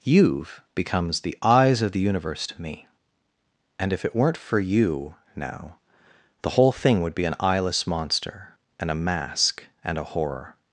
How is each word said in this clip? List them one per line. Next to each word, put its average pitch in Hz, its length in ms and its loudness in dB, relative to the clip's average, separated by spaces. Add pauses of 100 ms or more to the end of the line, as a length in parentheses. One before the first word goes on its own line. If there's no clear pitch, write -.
You've 127 580 4 (120)
becomes 87 480 -2
the - 200 -6
eyes 123 400 4
of 104 100 0
the 95 80 -4
universe 90 480 -2
to - 160 -14
me, 80 280 -12 (920)
and 95 140 0
if - 120 -4
it - 100 -2
weren't 143 220 2
for - 220 -2
you 92 560 0 (200)
now 76 420 -10 (680)
the - 80 -2
whole 131 200 6
thing 120 320 2
would 82 120 -4
be 87 100 -2
an 80 140 -2
eyeless 92 480 0
monster 82 680 -6 (240)
and 85 120 -4
a 78 40 -2
mask 82 680 -4 (180)
and 80 160 -4
a 76 60 -6
horror. 69 500 -6 (180)